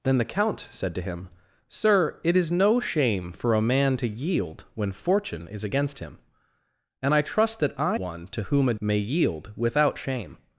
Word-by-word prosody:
Then 135 -1 +3
the 120 - +2
Count 205 - 0
said 90 -3 -5
to 90 - -3
him, 90 0 -7 0.4
"Sir, 200 -7 +2
it 170 +2 +3
is 175 -3 +3
no 200 +7 +4
shame 110 - 0
for 115 +5 0
a 110 - +3
man 130 +3 +3
to 120 - -1
yield 110 - -3
when 105 -3 -2
fortune 175 - -1
is 105 +1 -8
against 140 +6 -1
him. - - -12 0.8
And 140 +3 +3
I 150 - +5
trust 220 +7 +1
that 145 - 0
I - - +1
one 85 -2 -7
to 110 - -5
whom 140 -2 +2
a 120 - +2
may 105 0 +1
yield 105 - -1
without 125 +6 +2
shame. 130 -7 -6
130 Hz, 195 wpm, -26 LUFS, 105-160 Hz, 0.8 s, I